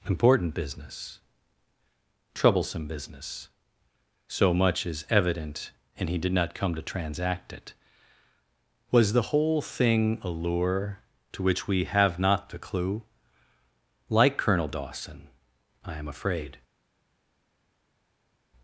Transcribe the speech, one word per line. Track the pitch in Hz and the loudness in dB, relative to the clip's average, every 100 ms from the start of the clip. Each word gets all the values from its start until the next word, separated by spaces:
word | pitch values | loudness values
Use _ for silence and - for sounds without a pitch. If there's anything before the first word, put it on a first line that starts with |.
| - | -2
Important | 90 120 131 87 | 4 4 4 0
business, | 78 71 - 73 - - - _ _ _ _ _ _ _ _ _ _ _ | -4 -6 -8 -12 -14 -14 -18 _ _ _ _ _ _ _ _ _ _ _
troublesome | - 120 92 82 85 78 | 2 4 4 -2 -6 -6
business | 76 - 67 - - - _ _ _ _ _ _ _ _ | -8 -10 -14 -14 -14 -16 _ _ _ _ _ _ _ _
so | - 95 | 4 4
much | 87 92 87 87 | 6 4 2 -4
is | 78 - | -6 2
evident. | 110 90 80 78 73 - _ _ - | 2 2 -2 -6 -8 -14 _ _ -6
And | 82 | -2
he | 87 | 0
did | 92 | 0
not | 92 82 | 2 0
come | - 95 | -2 -4
to | 80 | -2
transact | - 95 80 78 90 90 - | -6 -6 -6 -4 -2 -4 -8
it. | - - - _ _ _ _ _ _ _ _ _ _ _ | -16 -16 -20 _ _ _ _ _ _ _ _ _ _ _
Was | 123 104 | 4 6
the | 117 110 | 2 2
whole | 151 156 160 | 0 2 -2
thing | - - 120 113 110 110 | -4 0 2 4 2 -2
a | 90 | -4
lure | 82 85 87 90 95 101 98 _ _ _ | -4 -2 0 0 -2 -4 -10 _ _ _
to | - | -2
which | 92 90 - | 0 0 0
we | 95 | -2
have | 85 101 98 85 | 2 4 4 2
not | 95 98 - | 0 0 -2
the | - | -14
clue? | - 92 92 107 - _ _ _ _ _ _ _ _ _ _ | -6 -4 -2 -4 -10 _ _ _ _ _ _ _ _ _ _
Like | 110 135 - | 4 4 4
Colonel | - 92 78 | 2 2 2
Dawson, | 71 69 - - 73 71 _ _ _ _ _ | -4 -8 -10 -12 -14 -18 _ _ _ _ _
I | - 76 | -12 -8
am | 73 | -8
afraid." | - 101 87 71 - _ _ _ _ _ _ _ _ _ _ _ _ _ _ _ _ _ _ _ _ | -4 -4 -4 -6 -14 _ _ _ _ _ _ _ _ _ _ _ _ _ _ _ _ _ _ _ _